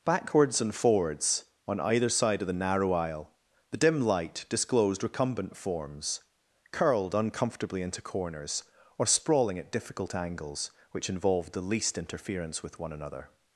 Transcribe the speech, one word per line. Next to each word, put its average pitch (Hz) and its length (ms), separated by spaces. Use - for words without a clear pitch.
Backwards 147 580
and 110 120
forwards, 90 760
on 101 120
either 117 300
side 107 320
of 95 60
the 90 100
narrow 95 340
aisle, 80 440
the - 80
dim 156 240
light 92 480
disclosed 107 540
recumbent 117 520
forms, 76 680
curled 107 420
uncomfortably 107 720
into 90 180
corners, 82 640
or 123 80
sprawling 117 540
at 78 120
difficult - 440
angles 82 560
which - 160
involved 92 460
the 95 80
least 101 380
interference 87 640
with - 160
one 82 120
another. 73 380